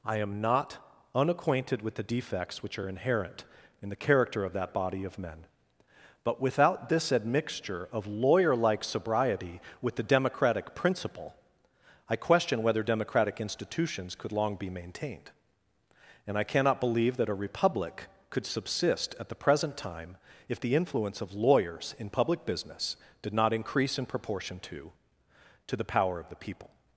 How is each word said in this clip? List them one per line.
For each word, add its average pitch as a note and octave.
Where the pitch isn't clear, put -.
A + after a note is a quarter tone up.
I A2
am G#2
not A#2+
unacquainted C3+
with A2
the G#2+
defects G#2
which -
are G2
inherent G2
in G2+
the G2+
character B2+
of F#2
that F#2
body F#2+
of F#2
men; D#2+
but A#2
without C#3+
this D#3+
admixture A2
of G#2
lawyer C3
like A2
sobriety A2
with A#2+
the A#2
democratic C3
principle, -
I A2+
question E3
whether A2
democratic A2
institutions G2+
could -
long G#2+
be F#2+
maintained, F2+
and G#2
I G#2+
cannot C3+
believe A#2+
that A#2
a G#2
republic G2+
could -
subsist -
at -
the A#2
present D3
time F2
if A#2+
the B2+
influence A#2+
of G2
lawyers G#2
in G#2+
public C3
business -
did G#2
not A2
increase C3
in B2+
proportion F#2+
to C#2+
to -
the A2
power F#2
of E2
the -
people. -